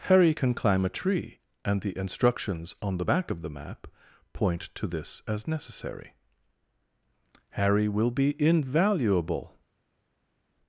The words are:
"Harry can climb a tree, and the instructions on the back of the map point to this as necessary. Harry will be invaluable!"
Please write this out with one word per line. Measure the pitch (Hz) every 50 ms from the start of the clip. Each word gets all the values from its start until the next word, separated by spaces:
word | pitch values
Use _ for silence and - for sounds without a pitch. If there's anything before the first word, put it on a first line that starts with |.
| -
"Harry | - 190 190 180 165
can | 156 - 135 123 120
climb | - - 107 95 95 95
a | 92
tree, | - - - 185 202 156 - - - _ _ _ _ _ _
and | 101 101 98
the | 98 101 -
instructions | - 95 92 - - - 123 117 - - - 90 82 85 85 - _
on | - 101 95
the | 85
back | 87 92 120 180 180 -
of | 101 82
the | 82 82
map | 73 71 73 80 - - - - _ _ - - - _ _ _
point | _ - 110 92 85 85 - - _
to | - - 90
this | 85 80 73 - - - _ -
as | 107 104 -
necessary. | - 160 151 - - - - - 69 52 50 50 - _ _ _ _ _ _ _ _ _ _ _ _ _ _ _ _ _ _ _ _ _ _ _ _ _ - _ _
Harry | - - 101 101 101 104 104 107
will | 101 104 113 123
be | 120 139 135 143 143 143
invaluable!" | 147 156 170 165 143 131 127 160 190 208 208 165 123 104 98 90 80 85 82 71 - - _ _ _ _ _ _ _ _ _ _ _ _ _ _ _ _ _ _ _ _ _ _ _